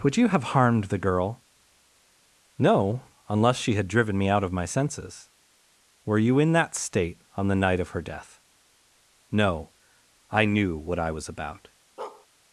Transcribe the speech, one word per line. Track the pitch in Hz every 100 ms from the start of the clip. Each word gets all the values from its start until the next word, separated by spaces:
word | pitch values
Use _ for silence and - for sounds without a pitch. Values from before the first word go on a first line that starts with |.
"Would | 143 175
you | 247
have | 175 -
harmed | 139 123 117
the | 92 98
girl?" | 95 90 95 117 _ _ _ _ _ _ _ _ _ _ _ -
"No, | 143 202 98 123 - _ -
unless | 104 117 127
she | -
had | 104 92
driven | 113 107 98
me | 98
out | 101
of | 95
my | 90
senses." | 87 135 139 - 92 - - _ _ _ _ _ _ _
"Were | - 107
you | 113 131
in | 156
that | 165 156
state | - - 107 85 - _
on | - 98
the | 95
night | 95 90
of | 87
her | 92
death?" | 80 76 - - _ _ _ _ _ _ _ _ _
"No | 104 104 80 76 _ _ _ _ _ _
I | 110
knew | 110 104 98 80
what | 78 85
I | 82
was | 80 -
about." | 80 76 - - _ _ - - - _ _ _